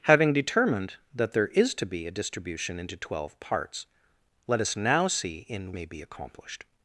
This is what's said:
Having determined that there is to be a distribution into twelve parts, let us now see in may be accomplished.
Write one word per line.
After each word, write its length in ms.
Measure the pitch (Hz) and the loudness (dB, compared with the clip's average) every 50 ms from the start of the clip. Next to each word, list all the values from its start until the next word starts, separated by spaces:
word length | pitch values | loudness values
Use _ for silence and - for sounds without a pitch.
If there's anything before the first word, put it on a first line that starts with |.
| - | 10
Having 280 | - 156 147 160 151 143 | 8 8 8 8 4 4
determined 600 | 143 139 - - 226 254 220 127 98 92 95 - - _ _ - | 2 0 2 2 2 2 4 2 0 -2 -6 -8 -16 _ _ -4
that 200 | 120 117 107 - | -2 -2 0 2
there 140 | 113 104 | 2 2
is 280 | - - 190 233 262 - | 4 4 4 4 4 2
to 100 | - - | -4 -6
be 220 | 92 92 85 82 | -6 -6 -8 -8
a 40 | 85 | -6
distribution 680 | 92 104 104 - - - 85 90 82 80 - - 87 85 | -6 -6 -6 -6 -6 -8 -8 -8 -6 -6 -6 -6 -6 -8
into 180 | 87 87 - | -8 -10 -10
twelve 420 | - - - 98 78 76 73 - _ | -12 -8 -6 -6 -6 -6 -8 -12 _
parts, 460 | - - 120 87 69 - - - - _ _ _ _ _ _ _ _ _ _ _ _ | -4 -2 -2 -2 -2 -6 -10 -14 -14 _ _ _ _ _ _ _ _ _ _ _ _
let 120 | - 123 110 | 0 0 2
us 160 | 107 - - | 2 -2 -2
now 320 | 107 104 113 139 165 185 | -2 2 2 2 2 2
see 380 | 185 - - - 90 80 80 - | 0 0 -2 -4 -6 -8 -10 -12
in 280 | - 113 98 95 90 | -10 -10 -8 -8 -8
may 120 | 92 90 82 | -8 -8 -10
be 160 | 78 82 78 | -10 -10 -14
accomplished. 680 | 73 _ - - 73 67 - - - - - - - _ _ _ | -14 _ -12 -12 -12 -12 -12 -18 -14 -14 -14 -14 -16 _ _ _